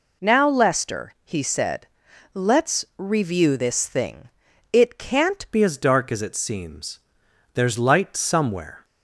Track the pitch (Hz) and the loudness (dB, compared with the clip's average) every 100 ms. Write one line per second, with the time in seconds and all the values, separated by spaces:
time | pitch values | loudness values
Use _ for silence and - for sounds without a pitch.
0 | _ _ 196 254 294 262 214 160 - 80 | _ _ 2 4 4 4 2 2 -6 -8
1 | - _ _ 160 135 - 101 69 _ _ | -10 _ _ -6 -4 -2 -2 -4 _ _
2 | _ - _ 190 190 277 320 - - - | _ -20 _ -4 2 2 2 -8 -8 -12
3 | 196 214 175 175 165 135 123 - - 135 | -2 -2 0 2 2 2 -2 -4 -4 -4
4 | 98 58 - _ _ _ _ 233 233 - | -4 -8 -20 _ _ _ _ 4 4 0
5 | - 269 339 403 - 214 202 139 139 131 | -2 0 0 -2 -4 0 0 2 2 2
6 | 123 113 104 - - 101 82 78 - - | 0 -6 -6 -8 -8 -8 -10 -14 -16 -16
7 | _ _ _ _ _ - 123 110 120 160 | _ _ _ _ _ -2 -2 0 2 2
8 | 196 - - 170 139 92 73 - _ _ | 2 -6 -2 0 0 -4 -12 -20 _ _